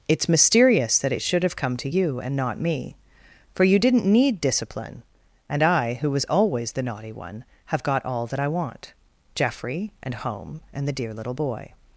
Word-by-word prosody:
It's 155 +2 +1
mysterious 215 - +6
that 135 -1 -2
it - - -3
should 180 0 0
have 180 - 0
come 130 -2 -3
to 135 - -6
you 165 -6 -1
and 130 +2 -5
not 125 -5 -3
me, 165 -4 -4 0.6
for 185 - +2
you 195 +2 +6
didn't 245 -2 +3
need 230 +1 +4
discipline, 135 -6 -3 0.4
and 145 +1 -3
I, 155 -8 +2
who 150 - 0
was 140 -1 -1
always 155 - 0
the 130 - -4
naughty 110 -3 -8
one, 110 +2 -13 0.2
have 155 - -4
got 135 -2 -1
all 120 -2 -4
that 135 +3 -5
I 140 - -1
want 170 +2 -6 0.4
Geoffrey, 180 - -4
and 130 -2 -7
home, 125 +7 -9
and 140 +1 -5
the - - -1
dear 120 -5 -6
little 110 +3 -8
boy. 130 -4 -6
140 Hz, 195 wpm, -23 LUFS, 125-175 Hz, 0.6 s, mysterious